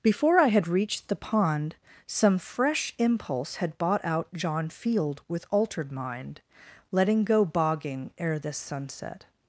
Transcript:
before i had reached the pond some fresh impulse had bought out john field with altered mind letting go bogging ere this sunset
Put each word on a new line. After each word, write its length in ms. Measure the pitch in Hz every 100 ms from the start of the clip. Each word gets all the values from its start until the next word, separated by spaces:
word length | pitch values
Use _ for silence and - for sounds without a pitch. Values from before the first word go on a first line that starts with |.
before 360 | 220 202 302 359
i 80 | 285
had 200 | 208 165
reached 400 | 180 214 - -
the 80 |
pond 600 | 196 - 220 170 151 151 - _ - -
some 320 | - 208 185
fresh 540 | - - 277 302 - -
impulse 600 | 233 233 - 127 147 -
had 200 | 170 -
bought 260 | 170 202
out 240 | 165 160 -
john 360 | 170 170 160 160
field 520 | - 233 226 151 139 _
with 180 | 170 -
altered 400 | 202 220 - 143
mind 500 | 135 127 123 139 147 _ - - - _
letting 320 | 185 190 220
go 220 | 208 220
bogging 640 | 185 170 156 156 143 135 127 -
ere 220 | 170 151
this 200 | 151 147
sunset 680 | - 139 139 - - - - _